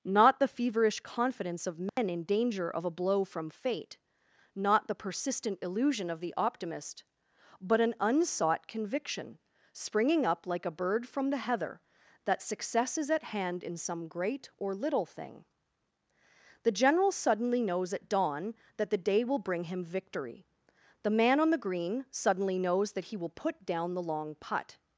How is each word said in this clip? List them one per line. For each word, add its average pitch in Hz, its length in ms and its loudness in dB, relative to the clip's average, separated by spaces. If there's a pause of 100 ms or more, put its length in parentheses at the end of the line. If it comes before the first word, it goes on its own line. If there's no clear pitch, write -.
not 208 360 6
the 269 80 4
feverish 226 540 2
confidence 196 640 -4
of 165 120 -6
men 196 300 -2
in 170 140 -4
danger 202 460 0
of 170 160 -4
a 175 60 0
blow 185 320 0
from 160 260 -6
fate, - 480 -6 (580)
not 202 320 4
the 202 80 -2
persistent 202 680 -4
illusion 208 480 0
of 165 100 -4
the 175 160 -6
optimist, 165 680 -4 (560)
but 220 220 2
an 233 180 4
unsought 226 680 2
conviction, 214 680 -6 (340)
springing 269 540 2
up 175 220 0
like 175 180 -2
a 175 60 -2
bird 190 360 -2
from 277 220 -2
the 277 80 0
heather, 220 420 -2 (460)
that 190 160 2
success - 560 -2
is 294 120 -2
at 311 160 0
hand 180 380 -4
in 170 140 -6
some 170 300 -6
great 190 500 -4
or 196 180 -4
little 240 300 0
thing. 135 400 -14 (1160)
The 233 80 4
general 294 400 4
suddenly 240 500 0
knows 180 320 0
at - 160 -8
dawn 185 460 0 (220)
that 214 140 -2
the 214 60 2
day 202 260 2
will 262 160 0
bring 175 260 -2
him 180 200 -4
victory; 165 600 -6 (580)
the 208 80 0
man 240 300 6
on 320 100 4
the 320 60 4
green 190 520 -2
suddenly 190 480 0
knows 185 360 0
that 180 120 -6
he 220 120 -10
will 170 120 -6
put - 360 -6
down 175 300 -2
the 180 80 -4
long 156 320 -6
putt. - 420 -6 (200)